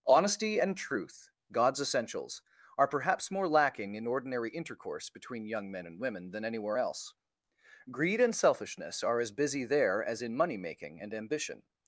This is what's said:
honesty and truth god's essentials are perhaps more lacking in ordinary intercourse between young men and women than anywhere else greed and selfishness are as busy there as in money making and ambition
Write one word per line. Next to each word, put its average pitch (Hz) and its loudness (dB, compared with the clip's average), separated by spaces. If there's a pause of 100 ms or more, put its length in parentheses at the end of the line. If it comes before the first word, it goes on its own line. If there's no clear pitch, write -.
honesty 208 6
and 185 2
truth - -6 (200)
god's 127 4
essentials 113 -4 (340)
are 139 6
perhaps 147 -2
more 190 0
lacking 135 2
in 110 -6
ordinary 123 -2
intercourse 110 -8
between 110 -10
young 104 -4
men 90 -8
and 85 -14
women 95 -6
than 107 -6
anywhere 110 -2
else 110 -4 (760)
greed 170 2
and 233 4
selfishness 98 2
are 117 2
as 113 -2
busy 139 -2
there 110 2
as 110 -4
in 117 -4
money 151 0
making 80 -8
and 104 -8
ambition 110 -6 (240)